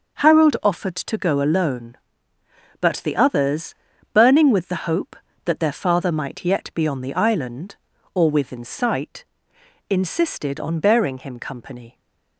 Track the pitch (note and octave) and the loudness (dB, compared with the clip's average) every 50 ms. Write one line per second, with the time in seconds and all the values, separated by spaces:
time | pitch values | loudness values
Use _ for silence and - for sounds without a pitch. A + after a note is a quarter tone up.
0 | _ _ _ - - D4+ D#4+ D#4 D#4+ D4+ - - - G#3 F3 - - F#3 F3 - | _ _ _ 2 4 6 6 6 6 4 2 2 0 0 -2 0 -6 -8 -8 -8
1 | - - - F#3+ - F3 C#3+ C#3+ C#3 D3 E3 F#3 F3+ D3+ B2+ A#2+ A#2 A#2 A#2 _ | -6 -6 -6 -2 0 0 2 2 2 2 2 2 0 0 -2 -4 -8 -14 -18 _
2 | _ _ _ _ _ _ _ _ _ _ _ _ _ _ _ _ - E3+ - - | _ _ _ _ _ _ _ _ _ _ _ _ _ _ _ _ -2 -2 -2 -2
3 | - - - - A#3+ C#4+ - D#3 C#3 C#3 C#3+ D#3+ - - - _ _ _ _ _ | -6 -4 0 2 0 2 2 2 0 0 0 -2 -6 -10 -20 _ _ _ _ _
4 | _ _ _ G#3+ A#3 B3+ C4+ D#4+ D#4 C#4 A3+ F#3+ F3 _ F3 - - - D#3+ F#3+ | _ _ _ 6 6 8 6 6 6 6 4 2 0 _ -6 -6 -2 -2 -2 -2
5 | B3+ _ - - _ _ _ _ _ - D#3 _ E3 D3+ - - - F#3 E3+ F3 | -4 _ -14 -20 _ _ _ _ _ -4 -2 _ -2 -4 -4 -2 -2 0 0 2
6 | E3+ F3 D#3+ D#3 C#3+ C#3 - - - F3 F#3+ - - - _ E3+ D#3 D3+ C#3 C3 | 0 -2 -2 -2 -4 -6 -10 -6 -2 -2 -2 -2 -4 -8 _ -2 -2 -2 -2 -4
7 | B2+ C3 - F3+ G3+ A3+ A3+ E3+ B2+ B2 A#2+ B2+ F3 G#3 - _ _ _ _ _ | -6 -6 -2 0 0 0 0 -2 -4 -6 -8 -10 -12 -12 -14 _ _ _ _ _
8 | _ _ _ F#3 E3+ D#3 D3 D3 C3+ - - A#2 A#2+ - - - B3 A#3+ F3 C3 | _ _ _ 0 2 2 2 0 -2 -2 -8 -12 -12 -14 -6 -4 -2 -2 -2 -4
9 | C#3+ _ _ - - _ _ _ _ _ _ _ _ _ _ _ _ _ G3 F#3 | -6 _ _ -20 -20 _ _ _ _ _ _ _ _ _ _ _ _ _ -2 -2
10 | F#3+ - - - E4+ - - - - C#3 C#3 - - D3+ E3 D#3+ D#3 G3+ A3+ A#3+ | -2 -2 -2 -2 -2 -2 -4 -8 -6 -6 -6 -6 -6 -4 -4 0 2 2 4 4
11 | G#3 C#3+ C3 B2+ - C#3 B2 A#2 - - B2+ B2 - - B2 B2 A#2+ A#2 _ _ | 2 -2 -4 -6 -10 -12 -12 -10 -10 -10 -12 -12 -12 -12 -14 -14 -14 -18 _ _
12 | _ _ _ _ _ _ _ | _ _ _ _ _ _ _